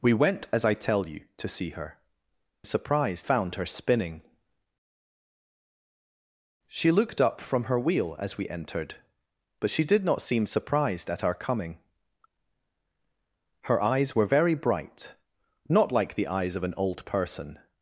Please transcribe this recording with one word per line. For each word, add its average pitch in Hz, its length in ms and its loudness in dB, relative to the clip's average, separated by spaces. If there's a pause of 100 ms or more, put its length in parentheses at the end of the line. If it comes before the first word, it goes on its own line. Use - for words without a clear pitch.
We 120 120 6
went 156 380 2
as 117 140 2
I 107 80 6
tell 101 340 2
you 78 180 -14 (120)
to - 100 -6
see 90 240 0
her, 76 280 -10 (640)
surprised 127 640 -2
found 104 360 0
her 92 100 -4
spinning. 90 560 -2 (2500)
She - 240 2
looked 214 280 2
up 123 200 2
from 120 240 -2
her 123 160 0
wheel 123 400 -2
as - 180 -6
we 98 120 -4
entered 82 460 -6 (640)
but 107 100 0
she - 140 2
did 196 200 2
not 170 180 0
seem 113 240 0
surprised 113 640 -2
at 85 140 -4
our 90 100 0
coming. 87 440 -4 (1800)
Her 117 200 2
eyes 131 340 2
were 107 100 6
very 165 280 4
bright 107 600 -2 (560)
not 190 220 4
like 107 220 0
the 95 140 -2
eyes 90 280 -2
of 87 80 -2
an 90 140 -4
old 95 260 -2
person. 85 560 -4 (220)